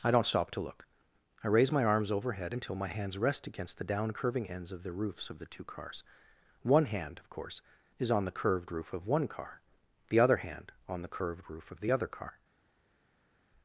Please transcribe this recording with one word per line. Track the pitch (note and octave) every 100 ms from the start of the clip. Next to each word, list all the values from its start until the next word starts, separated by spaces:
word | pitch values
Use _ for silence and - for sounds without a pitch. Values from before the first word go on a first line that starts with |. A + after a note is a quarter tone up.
I | A#2+
don't | A#2
stop | G#2+ F#2+ E2+
to | -
look. | D2+ - - _ _ _ _ _
I | A2
raise | A2 B2+
my | D3
arms | A2+ G#2+ G#2
overhead | G2+ A#2+ F#2+ F2+
until | - -
my | F#2+ G2
hands | G#2 G2+ F#2+
rest | A#2+ C#3
against | - - F2+ -
the |
down | F2+ G2+ A2
curving | G#2+ B2 B2 G#2+
ends | F2+ F2
of | F#2
the | F2+
roofs | F2 G#2+ - -
of | D#2+
the |
two | E2+ -
cars. | F2 - D2+ - - - - _ _ _
One | A#2 D3
hand, | C3+ G2+ D2+ F2
of | -
course, | - D2 - _ _ _ _
is | A#2
on | A2
the | F#2+
curved | - A2 F#2 F2+
roof | E2 -
of | F2+
one | F#2 D3+ D#3
car, | - - - _ _ _ _ _
the | A2
other | B2+ A2
hand | E2+ D#2 - - -
on | F2+
the | E2+
curved | - F2+ E2+ E2+
roof | D#2+ -
of | D#2+
the | G#2+
other | C3 -
car. | - - - _ _ _ _ _ _ _ _ _ _ _ _